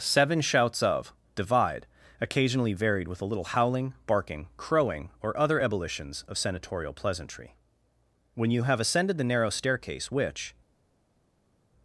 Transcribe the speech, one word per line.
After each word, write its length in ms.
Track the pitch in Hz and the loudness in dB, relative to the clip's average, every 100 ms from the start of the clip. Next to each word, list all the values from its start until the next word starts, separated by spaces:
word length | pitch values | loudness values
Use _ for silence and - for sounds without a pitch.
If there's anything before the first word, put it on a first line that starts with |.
Seven 400 | - 143 143 165 | 2 4 4 2
shouts 400 | 139 139 120 - | 2 4 4 2
of" 320 | 107 69 - _ _ | 0 0 -4 _ _
Divide," 500 | - 98 123 95 62 - _ - - | -6 2 2 2 -2 -12 _ -20 -8
occasionally 540 | 117 143 131 131 117 | -2 2 2 2 0
varied 340 | 92 110 98 85 | 2 2 2 -2
with 140 | 90 | -6
a 40 | |
little 180 | 98 107 | -4 -4
howling, 500 | 85 123 120 127 131 - - | 0 2 2 0 -4 -8 0
barking, 400 | 101 92 76 80 - | 0 0 -10 -10 -14
crowing, 540 | - 160 127 76 82 - | 0 2 2 -2 -10 -8
or 160 | 107 - | -6 0
other 240 | 151 156 | 2 2
ebullitions 640 | 127 101 82 - 73 71 - | 2 0 -2 -6 -10 -12 -10
of 120 | 92 | -4
senatorial 560 | 107 90 - 92 73 | -4 -4 -6 -6 -6
pleasantry. 640 | 71 104 90 76 - 60 _ _ _ _ _ _ _ _ | -4 -4 -4 -10 -16 -18 _ _ _ _ _ _ _ _
When 160 | - 113 | -2 2
you 140 | 120 | 2
have 160 | 123 123 | 2 2
ascended 380 | 110 170 190 170 | 2 2 0 0
the 80 | 123 | 2
narrow 240 | 123 110 | 2 2
staircase 600 | - 131 127 - 69 - | 0 -2 -2 -4 -8 -4
which 460 | 135 92 - - _ _ _ _ _ _ _ _ _ _ _ _ _ | -2 -2 -4 -12 _ _ _ _ _ _ _ _ _ _ _ _ _